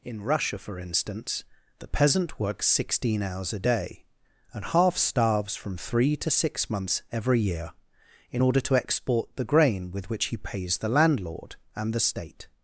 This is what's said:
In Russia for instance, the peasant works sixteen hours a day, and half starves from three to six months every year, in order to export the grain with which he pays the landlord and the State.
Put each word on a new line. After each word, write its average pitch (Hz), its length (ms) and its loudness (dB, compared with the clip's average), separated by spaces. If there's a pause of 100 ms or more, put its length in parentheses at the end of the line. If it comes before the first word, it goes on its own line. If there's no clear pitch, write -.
In 110 200 -8
Russia 139 340 0
for 98 200 -8
instance, 92 640 -4 (360)
the - 80 -12
peasant 147 520 2
works 104 280 -2
sixteen - 560 0
hours 92 300 -4
a 104 60 -4
day, 107 460 -2 (480)
and 107 120 -6
half 180 320 2
starves 107 580 2
from 95 220 -6
three 131 400 2
to - 120 -4
six - 400 0
months 98 320 -2 (100)
every 120 280 2
year, 85 320 0 (580)
in 127 140 0
order 127 180 4
to 131 160 2
export - 600 0
the 123 80 -2
grain 110 460 4
with 95 180 -6
which 113 160 -2
he 113 120 -4
pays 92 420 -4
the 110 100 -2
landlord 123 680 0 (200)
and 110 180 -2
the 113 80 0
State. - 480 -6 (140)